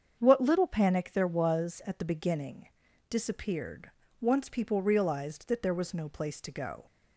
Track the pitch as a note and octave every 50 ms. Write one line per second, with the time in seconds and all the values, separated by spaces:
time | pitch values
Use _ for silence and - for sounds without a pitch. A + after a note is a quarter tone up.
0 | _ _ _ _ A#3 B3 C#4 C4+ C4 B3+ D#4+ F#4 F#4 - - G#3+ G3+ F#3 F3+ F#3
1 | F3 - - G3 F#3 F3+ E3 E3+ E3 E3 D#3+ E3 E3+ E3+ - - - G#3 F3+ _
2 | F3 D#3+ E3+ D#3 - F3 E3 D3+ C#3 C3+ - - - - _ _ _ _ _ _
3 | _ _ - A3+ - - G#3 - - G#3+ F3+ D#3 A#2+ E2 D#2 - - - _ _
4 | _ _ _ _ A#3 A#3 C4 C#4 C4 - - A#3+ G#3+ - G#3+ G3 F#3 G#3 G#3 G#3
5 | G3 E3+ D3 C#3+ C#3+ D3+ D#3 - - - D#3+ D#3 - F#3 F3 F3 F3+ - - E3+
6 | D#3 D3 - - D#3 D3+ - - - - C3+ D3 C3+ F#2+ A#1+ - - _ _ _
7 | _ _ _